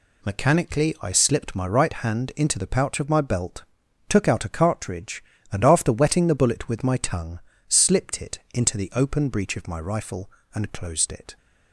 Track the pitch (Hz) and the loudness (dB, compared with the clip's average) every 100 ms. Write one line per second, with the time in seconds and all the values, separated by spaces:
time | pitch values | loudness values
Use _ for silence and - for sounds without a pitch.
0 | _ _ 107 - 131 160 - 143 156 - | _ _ -8 -2 2 2 0 -2 -2 -2
1 | 92 - - 139 - 98 92 113 160 - | -2 0 2 0 -2 -6 0 2 2 0
2 | 117 110 127 - 151 - - 123 139 - | -2 -2 -4 -2 -2 -2 -2 0 0 -4
3 | 143 156 143 92 90 - - _ _ _ | 0 0 2 -4 -4 -12 -20 _ _ _
4 | _ 208 175 113 - - 170 - - 87 | _ 4 4 0 -2 2 2 2 -6 -8
5 | 101 - _ _ - 98 120 170 - 113 | -8 -14 _ _ -8 2 6 6 4 2
6 | 151 185 170 147 131 - - 113 131 127 | 2 4 2 4 2 2 -4 -2 -2 0
7 | - 87 82 85 - _ _ - - 180 | -2 -4 -6 -12 -16 _ _ 2 4 2
8 | - - - - _ 123 117 101 98 120 | 0 -12 -10 -14 _ 0 0 0 -4 -2
9 | 135 151 143 107 95 - - 85 82 107 | 0 0 -2 -2 -4 -6 -8 -8 -6 -6
10 | - 92 87 _ _ 107 104 - 87 78 | -6 -10 -12 _ _ -8 -6 -8 -8 -4
11 | - - - - _ _ _ | -4 -6 -16 -20 _ _ _